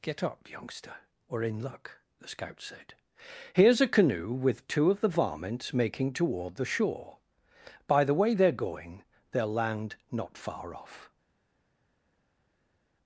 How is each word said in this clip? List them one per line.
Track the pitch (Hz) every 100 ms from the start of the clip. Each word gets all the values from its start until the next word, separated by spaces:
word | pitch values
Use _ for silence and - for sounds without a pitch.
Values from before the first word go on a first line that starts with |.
"Get | - 147
up, | 160 - -
youngster! | - 120 - - - _ _ _
We're | 120
in | 113 107
luck," | 131 - - - _ _
the | -
scout | - 90 -
said. | - - - - _ _ - - -
"Here's | - 214 240
a | 262
canoe | - 165 104 104
with | 127 131 117 -
two | 151 160
of | 202
the | 208
varmints | 160 107 78 90 123 -
making | 123 113 - 135
toward | 127 170 90 90
the | 92
shore. | 127 - 196 95 - - _ _ _ _ - -
By | - 143
the | 139
way | 147 214
they're | 208 185
going | 113 98 80 85 92 _ _ _
they'll | 127 110
land | 110 113 110 107 - _
not | 117 95 -
far | - - 85
off." | 82 - - - _ _ _ _ _ _ _ _ _ _ _ _ _ _ _ _ _ _ _